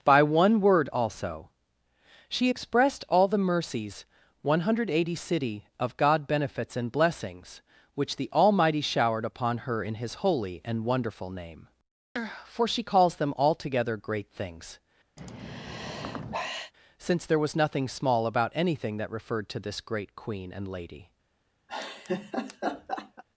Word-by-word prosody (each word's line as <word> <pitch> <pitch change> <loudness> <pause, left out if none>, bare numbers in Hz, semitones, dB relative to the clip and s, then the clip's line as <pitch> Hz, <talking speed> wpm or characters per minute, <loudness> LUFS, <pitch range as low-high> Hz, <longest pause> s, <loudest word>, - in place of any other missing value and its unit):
By 140 0 +9
one 175 +9 +6
word 190 -6 +6
also 115 -5 -4 0.8
She 250 +1 +2
expressed 250 +2 +2
all 180 +3 +7
the 200 -1 +1
mercies, 140 - -2 0.4
one 155 +4 +3
hundred 225 +4 +1
eighty 170 +2 +1
CITY 125 - -3
OF 125 0 -3
GOD 150 0 +4
benefits 140 -5 -2
and 120 -1 -3
blessings, 115 - -1 0.3
which 140 -1 -2
the 135 - -5
Almighty 160 -3 +5
showered 115 -4 +1
upon 120 +1 -2
Her 115 -2 -3
in 110 +1 -5
his 115 - -8
holy 105 - 0
and 115 -1 -4
wonderful 115 -7 -2
name; 85 -4 -13 0.8
for 235 -1 -1
She 240 0 0
calls 180 -4 +5
them 145 -2 -1
altogether 135 -5 +1
"great 105 0 -6
things" 85 -6 -11 2.2
since 180 -2 -1
there 160 - +3
was 150 -2 0
nothing 150 -4 +1
small 120 -2 +1
about 115 0 +1
anything 155 -10 -1
that 110 0 -6
referred 110 -2 -5
to - - -7
this 105 0 -6
great 105 -4 -7
Queen 95 -5 -9
and 100 +1 -9
Lady. 90 -3 -12
130 Hz, 135 wpm, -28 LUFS, 110-165 Hz, 2.2 s, By